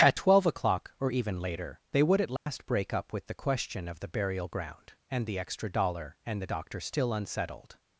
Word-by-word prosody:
At - - +9
twelve 195 -1 +7
o'clock 170 - +1
or 135 -1 +2
even 105 -8 -1
later 90 -2 -5
they 140 +1 +6
would 190 +5 +6
at 195 - +1
last 130 +1 -5
break 120 -6 0
up - - -2
with - - -4
the - - -6
question 110 -9 -2
of 85 -1 -8
the - - -7
burial 95 -1 -1
ground - - -8 0.2
and 125 -3 -1
the 95 -4 -2
extra 105 +3 -4
dollar 85 -5 -1
and 110 -4 -3
the 95 - -4
doctor 80 -4 -5
still 125 -6 0
unsettled. 105 -2 -5
105 Hz, 210 wpm, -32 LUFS, 90-130 Hz, 0.2 s, At